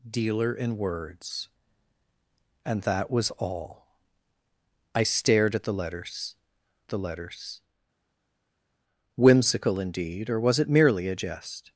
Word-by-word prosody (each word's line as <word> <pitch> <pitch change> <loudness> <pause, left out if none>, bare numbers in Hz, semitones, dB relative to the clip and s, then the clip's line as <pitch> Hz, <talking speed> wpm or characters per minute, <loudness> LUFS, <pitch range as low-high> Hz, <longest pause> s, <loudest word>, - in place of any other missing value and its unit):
Dealer 115 0 -1
in 120 -3 -4
Words." 85 -4 -7 1.1
And 105 -4 -4
that 95 -1 -1
was 120 -4 0
all. - - -9 1.0
I 115 - +2
stared 110 0 +3
at 110 - -3
the 110 - -3
letters 85 -2 -7 0.5
the 105 - -5
letters, 85 -2 -10 1.5
whimsical 125 -5 +6
Indeed, 90 +2 -6
or 115 -2 -1
was 125 +3 +3
it 150 - +1
merely 145 - +5
a 95 - -3
jest. 90 - -9
110 Hz, 110 wpm, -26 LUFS, 90-120 Hz, 1.5 s, whimsical